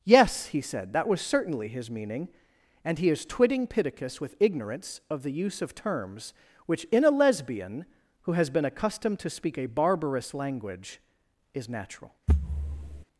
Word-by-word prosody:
Yes, 245 +1 +8
he 150 - -2
said, 100 -8 -7
that 160 - +2
was 195 -4 +2
certainly 175 - 0
his 120 +1 -9
meaning; 110 - -6 0.5
and 165 +1 -1
he 175 +2 +4
is 150 - 0
twitting 250 0 +3
Pittacus 155 - -3
with 145 - -8
ignorance 160 - 0
of 150 -3 -4
the 140 -2 -4
use 190 +4 -3
of - - -5
terms, 110 - -5 0.3
which 165 -1 -1
in 235 +6 +7
a 300 - +10
Lesbian, 140 - +2 0.4
who 175 - -1
has 170 -5 +2
been 160 0 +2
accustomed 215 - -1
to 170 - -5
speak 160 -2 -5
a 130 - -2
barbarous 150 0 +1
language, 110 -10 -7 0.5
is 130 -4 -7
natural. 110 -5 -10
155 Hz, 160 wpm, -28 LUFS, 125-195 Hz, 0.5 s, a